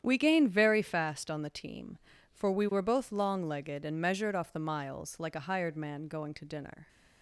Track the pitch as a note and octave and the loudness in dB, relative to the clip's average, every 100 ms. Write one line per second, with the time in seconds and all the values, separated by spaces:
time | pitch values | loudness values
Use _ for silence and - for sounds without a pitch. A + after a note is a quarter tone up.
0 | A#3+ C4 D4+ D#4+ C4+ F#3 A3 G#3+ - F3 | 2 4 6 6 6 6 6 6 2 0
1 | D#3 D3 - D#3 D3+ - - - - E3 | 0 -4 -6 -6 -6 -8 -12 -12 -14 -16
2 | - - _ - G3+ F#3+ G#3 G3 F#3+ B3 | -20 -20 _ -2 0 2 2 2 2 2
3 | - G3+ G3+ G3 E3 D3 D3 C#3+ D3+ D#3+ | 0 0 0 0 -2 -4 -4 -6 -4 0
4 | E3+ F#3+ G#3+ F#3+ E3 D#3+ D#3 D3+ C#3 C3+ | 0 0 0 -2 -4 -6 -4 -4 -6 -8
5 | D3 - D#3+ D#3 C#3+ F#3+ E3+ D#3 D3+ D3 | -12 -8 -6 -6 -4 -2 -2 -4 -6 -6
6 | D#3 D#3 D3+ D3+ D3 D3+ C#3 - D3+ _ | -8 -8 -8 -10 -10 -10 -10 -16 -20 _
7 | _ _ | _ _